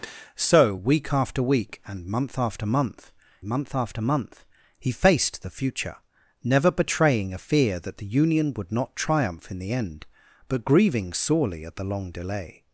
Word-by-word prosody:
So, 100 - +6
week 140 +10 0
after 130 -1 0
week 125 -5 0
and 95 -3 -10
month 125 +5 -3
after 110 -4 -2
month 120 0 -2 0.3
month 130 +6 -4
after 120 -4 -3
month, 130 +1 -2 0.3
he 130 - -2
faced 180 +4 +4
the 95 - -9
future, 130 +6 -4 0.5
never 140 +9 +5
betraying 135 - +2
a - - -7
fear 120 -9 +1
that - - -11
the 105 - -10
Union 150 +5 +2
would 105 -1 -9
not 120 +2 -3
triumph 130 - -1
in 90 - -8
the 95 +6 -5
end, 90 -12 -5 0.4
but 130 -4 -3
grieving 135 - +4
sorely 100 - 0
at 85 - -13
the 100 - -7
long 100 -2 -5
delay. 90 0 -8
120 Hz, 165 wpm, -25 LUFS, 100-140 Hz, 0.5 s, So